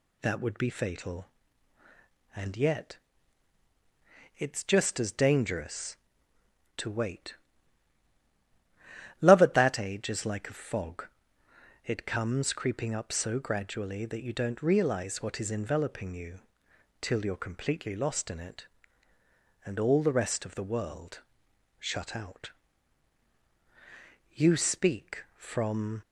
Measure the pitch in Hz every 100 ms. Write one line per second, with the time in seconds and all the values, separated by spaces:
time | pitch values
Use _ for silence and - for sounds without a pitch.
0 | _ _ 113 104 120 104 123 - 104 87
1 | 98 90 - _ _ _ _ _ - -
2 | _ _ _ 101 98 101 147 135 - -
3 | _ _ _ _ _ _ _ _ _ _
4 | _ - - - 143 - - 196 - -
5 | 110 - 135 147 101 87 76 - - -
6 | _ _ _ _ _ _ _ - 113 104
7 | 110 95 - - _ _ _ _ _ _
8 | _ _ _ _ _ _ _ _ - -
9 | - - 160 185 160 127 127 - 98 98
10 | - 104 110 101 - - - 110 82 85
11 | - _ _ _ _ - - - - 110
12 | - 113 113 131 135 - 131 113 113 110
13 | - - 110 123 - 104 101 - 98 98
14 | 113 113 127 113 120 120 156 202 165 98
15 | 95 - 110 - 104 107 101 151 143 -
16 | 92 87 85 95 _ _ _ _ _ _
17 | - 117 101 90 - 87 - 160 110 98
18 | 147 - - 82 87 - - _ _ _
19 | _ _ _ _ _ _ - 101 110 147
20 | 151 127 104 - 92 - 98 117 85 82
21 | 85 - _ _ _ _ _ _ - -
22 | - 113 98 - - - _ _ _ _
23 | _ _ _ _ _ _ _ - - -
24 | - - _ - 156 160 - - 185 107
25 | - - - _ - - 107 107 107 110
26 | -